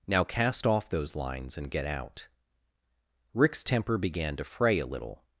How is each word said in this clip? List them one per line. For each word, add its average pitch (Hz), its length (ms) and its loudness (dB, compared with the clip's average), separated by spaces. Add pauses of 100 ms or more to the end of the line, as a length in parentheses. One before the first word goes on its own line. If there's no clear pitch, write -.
Now 95 160 4
cast 117 420 0
off 107 240 2
those 76 260 -2
lines 65 440 -4
and 71 100 -6
get 69 160 -2
out." 71 420 -6 (1040)
Rick's 143 300 4
temper 117 360 2
began 80 380 -2
to 73 60 -6
fray 110 360 2
a 67 80 -2
little. 60 360 -8 (160)